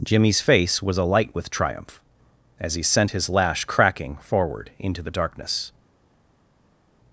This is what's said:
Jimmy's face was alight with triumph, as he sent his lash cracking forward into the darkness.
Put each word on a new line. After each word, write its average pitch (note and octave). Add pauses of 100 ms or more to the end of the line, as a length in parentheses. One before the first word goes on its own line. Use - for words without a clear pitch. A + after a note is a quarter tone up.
Jimmy's G#2+
face F#2+
was F#2+
alight F#2+
with -
triumph, - (580)
as E2
he E2+
sent G#2+
his F#2
lash F2+
cracking F2
forward D#2+
into F2+
the E2
darkness. - (1400)